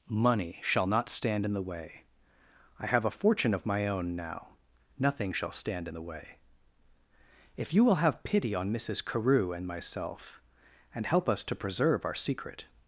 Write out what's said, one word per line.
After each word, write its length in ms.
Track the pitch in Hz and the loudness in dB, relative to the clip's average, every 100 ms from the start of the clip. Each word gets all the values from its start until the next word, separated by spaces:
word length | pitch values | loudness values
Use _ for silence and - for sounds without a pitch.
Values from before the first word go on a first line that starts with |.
| - | -2
Money 520 | 107 120 117 85 - | 2 4 4 -2 -6
shall 260 | - 113 92 | 0 2 4
not 220 | 110 - | 2 0
stand 360 | - 120 107 | -2 0 0
in 80 | 104 | 0
the 80 | 101 | -2
way 420 | 92 85 80 - _ _ _ _ _ - - - | -4 -8 -10 -14 _ _ _ _ _ -20 -20 -10
I 60 | |
have 200 | 110 120 | 0 2
a 60 | 107 | 2
fortune 420 | - 208 226 120 | 2 2 4 2
of 120 | 98 | 2
my 220 | 107 101 104 | 0 0 2
own 280 | 98 87 | 0 -2
now 340 | 87 82 85 - - _ _ _ - | -4 -6 -10 -12 -20 _ _ _ -2
nothing 320 | 139 - 98 | -2 0 -4
shall 200 | - 82 | -2 -4
stand 360 | - - 92 85 | -4 -4 -4 -6
in 80 | |
the 100 | 82 | -8
way, 360 | 82 78 - - - - _ _ _ _ _ _ - - - - | -8 -10 -14 -20 -20 -20 _ _ _ _ _ _ -20 -20 -16 -6
if 160 | - | 2
you 120 | 180 | 4
will 120 | 240 175 | 6 6
have 260 | 165 - | 4 0
pity 320 | - 208 123 | 0 0 2
on 180 | 95 95 | 0 0
Missus 280 | 113 - 101 | -2 -2 -4
Carew 520 | - 117 117 135 92 | -4 0 4 4 4
and 140 | 87 90 | -4 -6
myself 760 | 87 - 98 87 98 - - _ _ - - _ | -6 -6 -6 -6 -8 -18 -20 _ _ -20 -20 _
and 100 | - | -8
help 240 | 107 180 175 | 0 2 2
us 140 | 101 | -2
to 120 | - | -2
preserve 500 | 107 98 92 151 120 | -4 -4 0 2 2
our 100 | 85 | -2
secret." 500 | - - 131 - - - _ | -2 -2 -4 -8 -14 -18 _